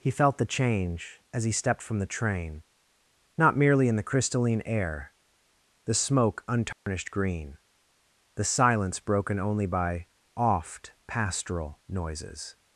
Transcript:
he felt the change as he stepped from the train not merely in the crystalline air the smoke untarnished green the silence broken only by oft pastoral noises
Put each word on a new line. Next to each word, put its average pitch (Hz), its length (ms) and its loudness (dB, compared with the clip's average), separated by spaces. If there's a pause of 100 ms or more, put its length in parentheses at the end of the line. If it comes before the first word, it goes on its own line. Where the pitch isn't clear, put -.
he 139 80 0
felt 139 300 2
the 117 80 0
change 98 720 -2 (100)
as 117 120 -4
he 113 80 0
stepped - 320 -2
from 110 160 -2
the 98 80 -2
train 85 560 -4 (760)
not 160 180 6
merely 139 320 6
in 113 100 4
the 104 60 0
crystalline 120 600 0
air 85 480 -4 (720)
the 117 100 -2
smoke 117 540 2
untarnished 107 640 -4
green 85 460 -4 (760)
the 104 100 -2
silence 110 540 2
broken 101 400 0
only 104 260 0
by 87 400 -2 (320)
oft 110 560 -2 (140)
pastoral 87 720 -4 (100)
noises 82 680 -8 (180)